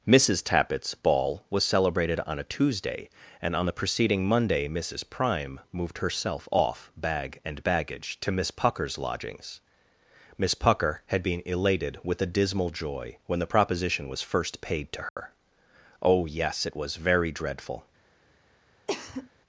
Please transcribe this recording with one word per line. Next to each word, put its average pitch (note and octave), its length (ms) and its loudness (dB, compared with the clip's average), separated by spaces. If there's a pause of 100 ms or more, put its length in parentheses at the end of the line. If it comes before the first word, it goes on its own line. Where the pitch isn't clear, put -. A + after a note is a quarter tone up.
Missus A2+ 380 6
Tappitt's - 540 2
ball C#2+ 560 2
was G2 120 0
celebrated F2 640 2
on D#2 140 -4
a C#2+ 40 -6
Tuesday, - 640 -2 (300)
and F2 160 -2
on F2+ 120 2
the F2+ 60 0
preceding G2 540 0
Monday G2+ 400 2
Missus D2+ 380 -6
Prime D2 560 -4 (120)
moved F2 260 -4
herself F2+ 520 -4
off, C#2 460 0
bag D2 480 -4
and D2 180 -8
baggage, - 580 -2
to - 120 -2
Miss F2+ 180 0
Pucker's - 460 -2
lodgings. - 640 -8 (800)
Miss F#2+ 160 2
Pucker E2+ 540 2
had F#2+ 140 0
been F2 240 -2
elated F2+ 580 0
with F2+ 180 -2
a F#2+ 60 2
dismal F#2+ 420 2
joy C#2 560 -6
when F2+ 140 0
the F2 80 0
proposition F2+ 600 2
was C2 140 -6
first - 400 -2
paid D2+ 320 -4
to - 100 -10
her. - 280 -10 (720)
"Oh, F#2 240 4
yes; D2+ 400 -2
it - 80 -6
was C#2+ 220 -6
very E2+ 340 4
dreadful. C#2 560 -6 (1600)